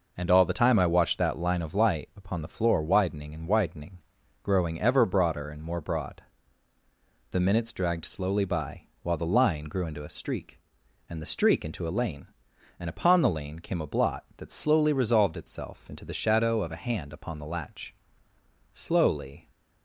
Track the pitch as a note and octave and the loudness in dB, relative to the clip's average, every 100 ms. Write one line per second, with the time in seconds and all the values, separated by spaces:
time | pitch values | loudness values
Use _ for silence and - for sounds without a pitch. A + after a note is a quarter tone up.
0 | _ - F2 F#2 E2+ - A#2+ A2+ F2 F2 | _ -6 4 6 6 4 4 6 4 4
1 | E2+ - E2+ B1+ F2 F2 D#2+ F#2+ A2 D#2+ | 2 0 -2 0 0 0 -2 2 2 2
2 | D2 - - F2 D2 - A2+ F2+ D#2 G2+ | -6 -16 -6 -6 -6 -2 2 2 4 2
3 | F#2 D2 D2 D#2+ E2 A2 E2+ D#2 D2 F#2 | 2 -4 -8 -8 0 2 2 -4 -14 -16
4 | _ _ _ _ - G2 E2+ E2 A2 C3+ | _ _ _ _ 0 2 2 2 2 4
5 | G#2+ F#2+ E2+ D2+ D2 D2+ D#2+ E2+ - D#2+ | 4 4 2 0 -8 -8 -4 -4 -2 -2
6 | C#2 - - _ _ _ _ _ _ _ | -4 -12 -20 _ _ _ _ _ _ _
7 | _ _ _ F#2 F#2 A2 A#2 - F2 E2+ | _ _ _ 0 4 2 0 -2 -2 -2
8 | - - F#2 G2+ F#2+ F2 C#2+ E2 _ _ | -4 -4 0 0 0 -2 -4 -10 _ _
9 | E2+ E2 E2 G#2+ B2 D2+ D2+ F#2+ E2 D2 | -4 -2 2 4 2 0 -4 -4 -4 -6
10 | D2 - - A2+ - - _ _ _ _ | -8 -8 -4 -6 -6 -20 _ _ _ _
11 | _ E2 D#2 - G#3+ D3 D#2 - E2 G2 | _ -6 -4 0 2 2 -2 -4 -4 -2
12 | A#2+ C#2+ D#2 _ _ _ _ _ E2+ - | -2 -6 -16 _ _ _ _ _ -8 0
13 | F3 F3+ C3+ D#2+ D2 D#2+ - F2 D2+ A#2 | 4 4 4 0 -6 -10 -6 -4 -2 0
14 | G#2+ C#2 _ - D#2 - D3 D#3 D3+ C3+ | 0 -2 _ -16 -8 -4 2 2 2 2
15 | A2 A2+ G2 E2 - - C#2+ - - - | 2 4 4 0 -8 -8 -8 -10 -14 -12
16 | D#2+ D#2+ A2 A2 A#2 A2+ E2 E2 A#2+ A2 | -8 -2 2 2 2 0 -2 -4 -4 -4
17 | C#2+ - - D#2 D2+ E2+ D#2 - - _ | -6 -10 -8 -8 -6 -6 -8 -12 -16 _
18 | _ _ _ _ _ _ _ - - E3+ | _ _ _ _ _ _ _ -12 0 2
19 | B2+ D2 C#2 C#2+ _ _ _ _ | 4 2 -8 -14 _ _ _ _